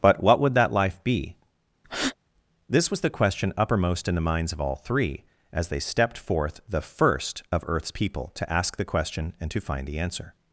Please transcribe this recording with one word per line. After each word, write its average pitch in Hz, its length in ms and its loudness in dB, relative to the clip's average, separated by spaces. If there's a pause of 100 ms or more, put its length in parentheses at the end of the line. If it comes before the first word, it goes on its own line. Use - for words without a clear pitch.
But 98 200 6
what 104 180 8
would 139 160 0
that 120 180 4
life 98 300 0
be? 123 320 -2 (1300)
This - 220 2
was - 120 -4
the 156 80 0
question - 460 0
uppermost 92 520 2
in 90 80 0
the 82 60 0
minds 82 300 0
of 76 100 -6
all 67 140 -2
three 117 480 -4 (280)
as 82 160 -2
they 73 120 -4
stepped - 380 0
forth 78 500 -2
the 80 140 -2
first - 720 0
of 87 160 0
Earth's 80 240 -2
people 92 460 -6
to - 160 -6
ask 87 260 0
the 101 80 -2
question 82 540 -2
and 80 100 -4
to 107 100 -4
find 69 260 -6
the 76 120 -6
answer. 85 360 -6 (180)